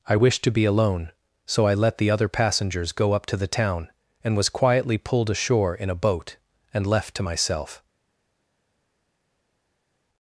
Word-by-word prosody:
I - - +3
wished 125 +5 +4
to 125 - +3
be 110 -1 +2
alone, 100 -5 +1 0.3
so 110 -2 +2
I 100 - +3
let 110 +2 +1
the 105 0 +2
other 105 0 +2
passengers 95 -7 0
go 105 +1 +1
up 105 0 -1
to 115 - -2
the 100 0 -3
town, 95 -7 -2 0.3
and 110 -2 -1
was 100 - +4
quietly 125 -3 +2
pulled 115 0 -1
ashore 105 -4 +1
in 95 -1 -6
a 90 -1 -5
boat, - - -2 0.3
and 105 -2 -2
left 110 +1 -1
to - - -3
myself. 85 -5 -2
105 Hz, 165 wpm, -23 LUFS, 95-110 Hz, 0.3 s, wished